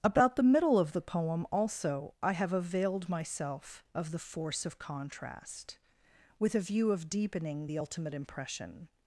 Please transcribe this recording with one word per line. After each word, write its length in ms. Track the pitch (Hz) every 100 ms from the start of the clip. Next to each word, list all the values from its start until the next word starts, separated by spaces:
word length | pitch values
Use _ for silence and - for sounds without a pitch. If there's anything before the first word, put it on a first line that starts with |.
About 320 | 220 220 254
the 60 | 269
middle 380 | 254 285 330 220
of 140 | 156
the 80 | 170
poem, 440 | - 175 160 165 -
also, 640 | 196 214 - 160 139 147 _
I 100 | 185
have 200 | 175 190
availed 540 | 185 175 185 190 190 180
myself 760 | 170 160 - 143 139 - - _
of 160 | - 160
the 80 | 165
force 480 | - - 156 -
of 140 | 170 -
contrast, 960 | - 143 143 - 123 - - - - - _ _ _ - _ _
with 160 | 214
a 40 | 214
view 320 | 180 208 220
of 160 | 196 160
deepening 600 | 202 208 175 160 147 151
the 120 | 156
ultimate 380 | 147 - 156
impression. 760 | 143 139 - 135 - 87 82 170 _